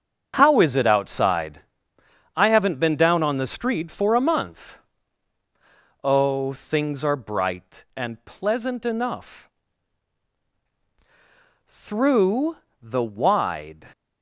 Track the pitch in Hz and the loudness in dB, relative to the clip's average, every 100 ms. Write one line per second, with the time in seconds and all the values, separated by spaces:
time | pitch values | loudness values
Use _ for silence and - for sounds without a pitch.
0 | _ _ _ - 294 277 160 127 113 107 | _ _ _ 4 6 6 4 4 4 2
1 | 98 - 101 87 80 76 _ _ _ _ | 0 0 0 0 -4 -12 _ _ _ _
2 | _ _ _ - 214 220 196 131 160 147 | _ _ _ 0 2 4 2 -2 -2 2
3 | 165 175 151 135 131 - 240 196 165 - | 2 2 0 -2 -4 -4 -4 -4 -6 -4
4 | 208 233 269 320 90 82 - - _ _ | 0 2 0 -2 -4 -12 -20 -20 _ _
5 | _ _ _ _ _ _ _ _ _ _ | _ _ _ _ _ _ _ _ _ _
6 | 139 139 139 135 135 135 - 151 151 139 | 0 2 2 -2 -6 -8 -4 -2 -2 -4
7 | 147 143 110 101 92 92 _ - _ - | -2 -4 -4 0 0 -2 _ -20 _ -10
8 | 120 113 - - 202 233 240 247 240 226 | -8 -10 -18 -6 -4 -2 -4 -6 -6 -4
9 | 240 127 - - _ _ _ _ _ _ | -6 -8 -14 -20 _ _ _ _ _ _
10 | _ _ _ _ _ _ _ _ _ _ | _ _ _ _ _ _ _ _ _ _
11 | _ _ _ _ _ _ _ - - 208 | _ _ _ _ _ _ _ -20 -10 0
12 | 269 254 190 233 311 320 _ _ 113 127 | 2 4 2 0 -4 -6 _ _ -6 -4
13 | 117 101 151 202 101 78 78 78 - _ | -4 0 0 2 -2 -6 -10 -18 -20 _
14 | _ _ | _ _